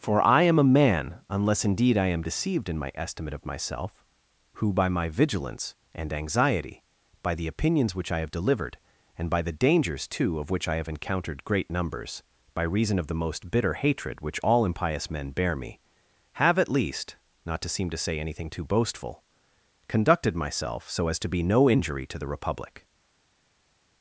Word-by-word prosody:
For 105 -1 +2
I 130 +9 +7
am 170 -2 +6
a 135 -3 +7
man, 110 - +4
unless 105 +1 +2
indeed 115 +4 +4
I 95 -2 +3
am 85 -2 -1
deceived 165 - -2
in 80 -2 -3
my 70 -3 -5
estimate 75 -2 -6
of - - -13
myself, - - -6 0.5
who 105 -2 -1
by 95 0 +3
my 85 -2 -1
vigilance, 80 - -1 0.2
and 80 -2 -7
anxiety, 75 - 0 0.4
by 85 -1 -1
the 85 0 -5
opinions 135 - +1
which 90 -3 -5
I 80 - 0
have 80 -1 -6
delivered, 105 - -1 0.4
and 85 +1 -5
by 85 0 +1
the 85 - -4
dangers 130 - +2
too 80 -3 -1
of 75 - -8
which 90 -1 -1
I 80 -1 0
have 80 0 -5
encountered 80 -1 -5
great 100 -4 -1
numbers, 85 -2 -5 0.3
by 85 - -1
reason 100 +4 +1
of 90 - -1
the 80 +1 -4
most 80 +2 -5
bitter 120 - +2
hatred 145 0 -1
which 75 +1 -4
all 115 +1 +4
impious 85 -5 -3
men 75 -3 -6
bear 90 +4 0
me, 65 - -10 0.5
have - - +4
at - - +3
least, - - -3 0.3
(not - - -5
to - - -5
seem 90 -4 -2
to 80 - -3
say 80 -3 -2
anything 80 +1 -7
too - - -8
boastful,) 110 +2 -2 0.6
conducted 110 -1 +4
myself - - -4
so 85 -2 -1
as 80 0 -1
to - - -4
be 90 -2 -1
no 120 +10 +6
injury 70 -6 +1
to - - -9
the - - -7
republic. - - -7
90 Hz, 185 wpm, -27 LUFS, 80-110 Hz, 0.6 s, I